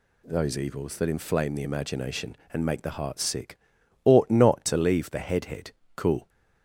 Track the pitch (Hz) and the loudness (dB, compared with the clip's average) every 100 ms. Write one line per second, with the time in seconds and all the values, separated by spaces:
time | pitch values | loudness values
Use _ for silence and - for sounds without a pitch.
0 | _ _ - 82 76 67 69 71 71 - | _ _ -4 -2 -2 -2 -6 -8 -12 -4
1 | 82 80 - 80 73 73 69 71 71 67 | -2 -2 -2 -2 0 -4 -4 -6 -6 -6
2 | 65 - - - _ 82 80 78 - 76 | -6 -8 -10 -16 _ -4 -2 -4 -6 -8
3 | 71 - - - - - _ _ _ _ | -8 -6 -6 -6 -10 -20 _ _ _ _
4 | 135 127 - 117 120 - - 80 85 90 | 8 8 6 6 6 4 -2 0 2 0
5 | - 71 67 90 - 50 - _ _ - | -2 -10 -4 -4 -4 -12 -14 _ _ -2
6 | 90 73 - _ _ _ | 0 0 -6 _ _ _